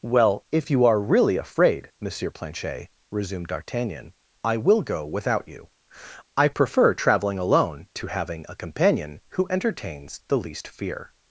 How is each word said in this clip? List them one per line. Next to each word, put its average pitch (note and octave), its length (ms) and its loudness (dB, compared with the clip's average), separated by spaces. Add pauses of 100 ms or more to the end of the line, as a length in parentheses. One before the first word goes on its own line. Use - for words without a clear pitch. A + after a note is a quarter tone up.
"Well, A#2 480 4
if D#3+ 200 -2
you B2+ 140 4
are A2 140 6
really A#2+ 380 2
afraid, F2 600 0
Monsieur F#2 320 -6
Planchet," D2+ 580 -8 (220)
resumed F#2+ 340 -4
D'Artagnan, D#2+ 720 -6 (280)
"I A2+ 140 0
will F#3 240 4
go E2+ 240 -4
without G2+ 420 -2
you. - 220 -18 (640)
I D3 120 4
prefer C#3+ 480 4
traveling G2+ 420 2
alone F#2 560 0
to - 140 -8
having E2+ 420 -6
a F2+ 60 -12
companion E2+ 680 -2 (160)
who F#3 140 0
entertains F2+ 760 -6
the C3+ 120 2
least E2+ 280 -10
fear." - 460 -8 (160)